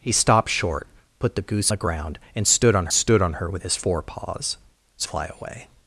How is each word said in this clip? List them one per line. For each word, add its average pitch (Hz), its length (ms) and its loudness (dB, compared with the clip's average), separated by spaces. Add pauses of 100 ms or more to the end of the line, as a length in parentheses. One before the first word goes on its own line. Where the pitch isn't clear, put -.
He 123 100 -4
stopped 113 380 4
short, - 380 -4 (320)
put - 160 -2
the 104 80 -2
goose 104 280 0
the 107 60 0
ground, 80 420 -4 (180)
and 104 100 -2
stood 113 300 6
on 90 160 2
stood 107 320 4
on 87 120 0
her 85 140 -4
with 90 140 -6
his - 140 -4
forepaws, - 800 -4 (400)
so - 120 -8
fly 80 220 -6 (100)
away. - 300 -14 (160)